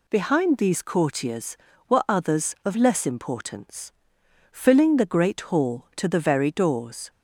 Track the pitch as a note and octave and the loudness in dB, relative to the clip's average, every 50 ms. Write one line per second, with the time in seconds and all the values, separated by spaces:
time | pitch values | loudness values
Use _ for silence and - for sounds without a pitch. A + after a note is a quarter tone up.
0 | _ _ - G#3 F3 - C#4 D#4 F#4+ F4+ D4 - G#3 F#3+ E3+ - - - - F#3+ | _ _ -2 -2 0 0 0 2 2 2 2 2 2 2 2 0 -4 -4 0 0
1 | E3 C#3+ - - - B2 A#2 A#2 - - - _ _ _ _ _ _ _ A#3+ B3+ | 0 0 -2 -4 -6 -6 -6 -8 -10 -12 -16 _ _ _ _ _ _ _ 0 0
2 | - - G#3+ F#3 - - D#3 D#3 - - - _ _ G3+ F#3 A3+ A#3+ B3+ G3 - | 2 0 0 0 2 0 0 0 0 -4 -8 _ _ -4 0 4 4 4 2 2
3 | - D3 B2 A#2+ - - B2+ A2 - - - G2+ G2 - - - - - _ _ | -4 -4 -6 -6 -6 -8 -8 -8 -8 -12 -14 -14 -16 -16 -16 -16 -16 -16 _ _
4 | _ _ _ _ _ _ _ _ _ _ _ - - B3+ C4 C4+ D#4 D#4+ D#4 B3+ | _ _ _ _ _ _ _ _ _ _ _ 0 4 4 6 6 6 4 4 2
5 | G#3+ - - E3+ E3+ F#3+ - - - - F#3+ D#3+ C#3 B2 A#2+ A#2+ - _ _ - | 0 0 2 0 0 0 -2 -6 -8 -2 -2 0 0 0 -4 -8 -12 _ _ -6
6 | - F3+ F3+ F3 D3+ D#3+ C#3+ C3+ C#3 D3 - - F#3+ E3 C3+ A#2 A#2+ A#2 - - | -4 -2 -2 0 2 2 2 2 0 0 0 0 0 0 0 -2 -6 -10 -14 -16
7 | - - _ _ | -16 -18 _ _